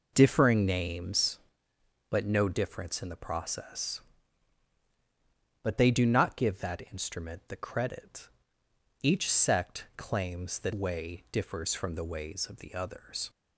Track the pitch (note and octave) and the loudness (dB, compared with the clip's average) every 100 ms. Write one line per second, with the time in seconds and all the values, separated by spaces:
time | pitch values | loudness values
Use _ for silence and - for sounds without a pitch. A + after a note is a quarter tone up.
0 | _ - C3+ - C3 A2 G2 F2+ F2 F2 | _ 6 8 8 6 6 2 0 -2 -6
1 | F#2 F#2+ - - _ _ _ _ _ _ | -4 -2 -2 -4 _ _ _ _ _ _
2 | _ G#2+ G2+ G#2 G2 F#2 G2 - F2+ - | _ 0 2 2 4 2 -2 -4 -8 -8
3 | F#2 E2 - E2+ - - - - - - | -8 -10 -6 -4 -4 -10 -10 -10 -8 -8
4 | - _ _ _ _ _ _ _ _ _ | -14 _ _ _ _ _ _ _ _ _
5 | _ _ _ _ _ _ A2+ - B2+ A#2+ | _ _ _ _ _ _ -4 4 4 6
6 | A#2+ B2 E3+ - A#2 F#2+ F#2+ E2 - G2 | 4 4 2 0 -2 0 -8 -8 -10 -10
7 | - - E2 E2 _ - - - B2+ - | -8 -8 -10 -12 _ -12 -6 -4 -4 -6
8 | - - - _ _ _ _ _ _ _ | -14 -18 -18 _ _ _ _ _ _ _
9 | C#3 F#3 - - - G2 F2+ - - - | 2 2 2 2 4 2 0 -10 -14 -16
10 | - G#2+ F2+ F2 F2+ - F#2 G2+ F#2+ E2+ | -4 -2 -2 -4 -6 -4 -4 -2 -2 -2
11 | E2 F2 _ A2+ - E2+ D#2+ - F#2+ E2 | -6 -10 _ -4 -2 -6 -4 -4 -4 -4
12 | E2 D#2+ D#2 - - - - F#2 F#2 - | -4 -6 -6 -8 -8 -10 -10 -8 -8 -8
13 | - - - _ _ | -12 -10 -10 _ _